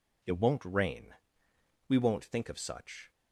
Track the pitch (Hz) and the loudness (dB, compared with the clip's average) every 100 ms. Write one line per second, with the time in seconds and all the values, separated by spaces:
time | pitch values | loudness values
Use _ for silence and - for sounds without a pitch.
0 | _ _ - 90 113 143 92 98 92 60 | _ _ -6 2 2 2 0 0 0 -2
1 | 107 - _ _ _ _ _ _ _ 131 | -14 -20 _ _ _ _ _ _ _ 4
2 | 120 104 - 117 - - - 58 - - | 4 2 -2 -6 -4 -8 -8 -10 -12 -16
3 | - _ _ | -18 _ _